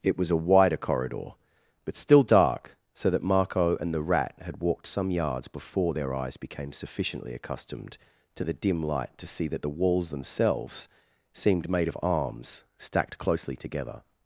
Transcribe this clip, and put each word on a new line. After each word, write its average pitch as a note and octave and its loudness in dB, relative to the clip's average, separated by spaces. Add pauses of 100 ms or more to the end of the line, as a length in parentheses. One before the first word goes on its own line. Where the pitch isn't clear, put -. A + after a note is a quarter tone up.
It F#2+ 2
was F2 0
a E2+ 4
wider F2 6
corridor, B1 -4 (500)
but - -6
still C#3+ 6
dark, F2+ 4 (180)
so - 0
that F2 0
Marco F#2 2
and E2 -4
The D#2 -2
Rat D#2 0
had E2+ -10
walked E2+ -2
some F#2+ 0
yards D2 -2
before E2+ -4
their C#2+ -2
eyes C2+ -4
became - -10
sufficiently - -6
accustomed - -10 (380)
to - -6
the D#2+ -2
dim E2+ 0
light D2 -2
to F2+ -6
see E2+ -2
that D2+ -4
the D2+ -2
walls F2 2
themselves C#2 -2 (440)
seemed F2+ 2
made F2 2
of D#2+ -6
arms C2+ -2 (140)
stacked - -2
closely E2+ -2
together. B1+ -8 (220)